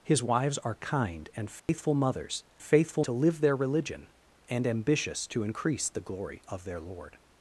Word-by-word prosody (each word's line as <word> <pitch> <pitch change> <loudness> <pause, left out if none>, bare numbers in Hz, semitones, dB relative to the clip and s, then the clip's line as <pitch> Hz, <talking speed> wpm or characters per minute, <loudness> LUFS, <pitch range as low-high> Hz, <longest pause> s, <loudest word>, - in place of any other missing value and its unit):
His 150 -6 +4
wives 125 +4 +2
are 120 -2 -4
kind 95 - -3
and 105 -2 -7
faithful 155 +2 -1
mothers, 135 -3 0 0.2
faithful 155 0 +5
to 135 -4 0
live 160 +6 +3
their 145 -3 +5
religion 140 +4 -1 0.4
and 125 0 -1
ambitious 120 +6 +1
to 120 -4 -2
increase 110 +1 0
the - - -6
glory - - -9
of 95 -2 -9
their 90 -3 -7
Lord. 85 +2 -13
130 Hz, 170 wpm, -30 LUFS, 110-150 Hz, 0.4 s, faithful